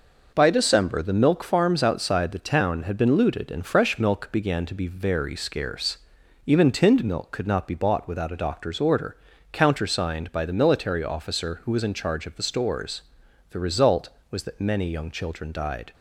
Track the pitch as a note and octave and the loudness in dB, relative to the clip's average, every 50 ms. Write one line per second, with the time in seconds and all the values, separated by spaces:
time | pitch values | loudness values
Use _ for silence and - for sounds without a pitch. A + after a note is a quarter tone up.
0 | _ _ _ _ _ _ _ - D3+ D#3+ F3+ B3 B3 - - G#2+ F#2+ E2+ - D2+ | _ _ _ _ _ _ _ 6 6 6 6 4 2 4 4 4 4 2 -2 -4
1 | D#2+ G2 F#2+ G#2 A#2+ C#3+ F3+ - - - - F3 F3 F3 F3+ D3+ C3 A2+ - - | -2 0 2 4 4 4 4 2 -2 0 0 2 2 2 2 2 2 0 0 0
2 | - - G2 F2+ F2 E2+ - F#2 _ - - D#3 G#2 F2+ E2+ E2 D#2+ F#2+ G2+ G#2 | -2 0 0 0 0 -2 -6 -8 _ -2 0 0 2 0 -2 -4 -4 -4 0 2
3 | A#2+ A#2+ C3+ F#3+ B3 G#3 - - - - - E2 F#2 - - F#3 A#3+ A#3 - - | 4 4 4 4 4 2 0 -2 -8 -6 -8 -8 -6 2 2 2 2 2 0 0
4 | A2 G#2 G2+ - - - - A2 G#2+ G2 F2 E2+ F2 E2 F#2+ F#2 F#2 F2 F#2 F#2 | 2 2 2 0 -4 -4 -4 -2 -2 0 -2 -2 -2 -4 -4 -6 -6 -6 -6 -4
5 | F#2+ G2 F2+ D#2+ C#2 C#2+ C#2+ - - - - D2 C#2+ A#1+ - - - - - _ | -2 0 0 0 -2 -4 -8 -10 -10 -8 -6 -6 -6 -6 -6 -6 -6 -6 -6 _
6 | - _ _ _ _ _ _ _ _ - C#3+ E3+ F3 C3+ - - F3 G3+ C4 B3+ | -18 _ _ _ _ _ _ _ _ 2 4 6 6 4 6 6 6 6 6 6
7 | - G#2 F2 D#2+ - _ - - F#2 G2+ G2+ F#2 - - F2 E2 F#2+ G2+ G#2+ - | 2 -2 -4 -4 -6 _ -10 -6 -2 0 0 0 0 -4 -4 0 0 0 0 0
8 | - - F2 F2 E2 D#2+ F2 E2 E2+ D2+ C#2+ - - E2 D#2+ - C#3+ D#3+ D#3 - | -2 -6 -6 -4 -4 -6 -4 -4 -4 -6 -6 -6 -8 -8 -4 0 2 2 2 0
9 | - - - _ _ - _ _ _ _ - - D#3+ D3+ C#3 - A2 F#2+ - - | -2 -8 -14 _ _ -20 _ _ _ _ 0 2 2 2 4 0 -2 -4 -2 -2
10 | F#2 E2 D#2+ D#2+ E2 E2+ - E2 E2 E2+ F2 G2+ C#3 E3 D3 - - - F2+ E2+ | -2 -2 -2 -4 -6 -6 -4 -4 -4 -2 0 2 4 4 4 2 0 -2 -2 -2
11 | D#2 - - D#2+ - - - - - E2 E2+ - - A#2 A2+ A#2 A2+ G#2+ F#2+ - | -2 -4 -6 -6 -6 -6 -6 -6 -4 -6 -8 -6 -4 -2 -2 0 0 -2 -4 -2
12 | - F2+ D#2+ D#2+ - F2+ - - G2 - - B2 B2 G#2+ D#2 A#1 G1+ - - - | -4 -4 -4 -4 -6 -10 -8 -8 -8 -4 -4 -2 -2 -2 -2 -4 -6 -8 -10 -14
13 | _ _ _ - - _ _ _ _ _ - F2+ F2+ F2 F2+ G2+ C3+ A#2+ F2+ D#2+ | _ _ _ -20 -20 _ _ _ _ _ -6 -4 -4 -2 2 4 4 4 4 2
14 | - - _ _ _ _ - F#2+ - - - _ G2+ G2+ G#2+ G2+ F#2 E2+ E2 D#2 | -2 -8 _ _ _ _ -10 -8 -8 -10 -6 _ -2 -2 0 0 -2 -2 -4 -4
15 | D2+ E2 - - F#2+ E2 D#2+ - E2 D#2 D#2+ D#2+ D2+ D2 C2+ A#1 A#1 - _ _ | -6 -8 -8 -8 -8 -8 -8 -8 -10 -10 -6 -6 -4 -4 -6 -6 -10 -16 _ _